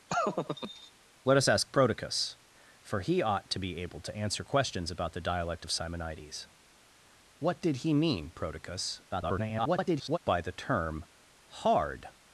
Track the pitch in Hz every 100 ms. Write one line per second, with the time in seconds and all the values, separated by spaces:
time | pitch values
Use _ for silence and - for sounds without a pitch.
0 | - 740 330 - - 147 226 - - -
1 | - - 127 139 135 104 - 139 127 101
2 | - - - - - - - - - 104
3 | 92 180 110 98 - - 92 82 87 80
4 | - 107 107 - 95 139 127 92 82 87
5 | 85 90 85 87 85 82 85 - 85 85
6 | 80 78 76 - - - - - - -
7 | - - - - 175 170 170 131 160 147
8 | 165 98 73 - 82 78 - 87 - -
9 | - 92 87 92 110 110 117 175 185 156
10 | - 143 - 90 87 - - 120 82 78
11 | 82 - - - - - 220 294 71 65
12 | - - -